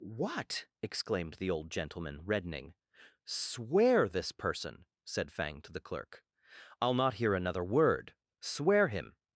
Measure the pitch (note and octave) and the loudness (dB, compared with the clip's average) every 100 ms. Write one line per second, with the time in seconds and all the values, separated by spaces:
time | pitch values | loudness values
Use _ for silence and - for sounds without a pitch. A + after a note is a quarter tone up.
0 | F#2+ A2+ G3+ E4 - - - _ G#2+ - | -10 -4 -2 -2 -6 -8 -10 _ -8 -6
1 | - F#2+ D#2+ - F#2 E2 E2 - D#2 F2 | -2 -2 -2 -4 -2 0 -2 -4 -4 -6
2 | D#2+ C#2+ E2+ G#2 F2 D2 C#2 _ _ _ | -6 -6 -2 -2 -2 -8 -10 _ _ _
3 | - _ - - - - A2+ F3+ B3 A#3 | -20 _ -10 -6 -6 -6 0 4 6 6
4 | G#2+ F#2 E2+ - F2+ - D#2+ - - _ | 4 0 -4 -4 -4 -2 -6 -10 -20 _
5 | - - D#2 - D2+ D2 - - - D2+ | -8 -6 -4 -4 -6 -6 -12 -12 -8 -8
6 | - - _ _ _ - - - B2 B2+ | -8 -18 _ _ _ -20 -20 -2 2 4
7 | C3 G#2 A2+ F#2+ F2+ F2+ F2+ B2+ D3+ D2+ | 2 4 4 4 2 -2 2 4 6 4
8 | - _ _ _ - - D3+ G#3 F#3 G2+ | -2 _ _ _ -8 0 4 6 4 0
9 | A#1+ _ _ | -6 _ _